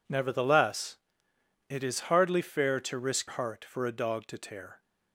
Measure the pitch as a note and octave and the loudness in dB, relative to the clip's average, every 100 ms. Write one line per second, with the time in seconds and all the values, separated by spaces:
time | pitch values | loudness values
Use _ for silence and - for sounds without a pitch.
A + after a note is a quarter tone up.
0 | _ C#3 C3 C3 B2+ D3+ A2+ - - - | _ -2 0 0 6 6 6 0 -10 -14
1 | _ _ _ _ _ _ _ C#3 B2+ A#2+ | _ _ _ _ _ _ _ -4 -4 -4
2 | - E3+ F3+ F3+ - - C#3 C3 - C3 | 2 4 6 2 -2 0 2 0 -2 -4
3 | C3 C3 - - A#2+ G#2+ - C3+ B2 A#2 | -2 -2 -4 -6 -6 -6 -10 -4 -4 -2
4 | A#2 A2+ - A#2+ - G2+ F#2 - _ _ | -2 -4 -8 -14 -12 -14 -14 -20 _ _
5 | _ | _